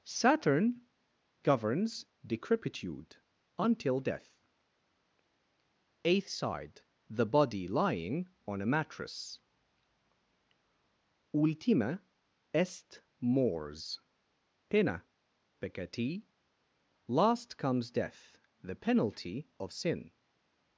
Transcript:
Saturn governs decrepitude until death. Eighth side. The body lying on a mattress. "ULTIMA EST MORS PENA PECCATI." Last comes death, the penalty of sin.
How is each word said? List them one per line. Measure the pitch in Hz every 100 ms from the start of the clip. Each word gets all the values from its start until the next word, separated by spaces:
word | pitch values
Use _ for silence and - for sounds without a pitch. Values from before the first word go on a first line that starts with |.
Saturn | - - 240 311 165 139 226 240 _ _ _ _ _ _
governs | - 131 110 143 226 - - _
decrepitude | 107 113 - 226 151 - 92 69 78 - _ _ _ -
until | 220 226 135 131
death. | 131 82 - _ _ _ _ _ _ _ _ _ _ _ _ _ _ _ _ _
Eighth | 165 196 -
side. | - 120 78 73 - _ _ _
The | 110
body | 113 143 139 104 87
lying | 123 196 101 85 151 185 _ -
on | 98
a |
mattress. | 101 151 151 - 76 - - - _ _ _ _ _ _ _ _ _ _ _ _ _ _ _ _ _ _ _
"ULTIMA | 151 156 156 - 185 107 180 _ _ _ _ _
EST | 151 185 - _ - _ _
MORS | 123 135 120 82 73 78 - - _ _ _ _ _ _ _
PENA | 208 170 87 _ _ _ _ _ _
PECCATI." | 95 - 90 - 120 185 - _ _ _ _ _ _ _ -
Last | 127 214 233 - -
comes | 139 127 117
death, | 117 85 - - _ _ _
the | 90
penalty | 92 220 240 117 - 87 104 - _
of | 95
sin. | - 175 90 - _ _ _ _ _ _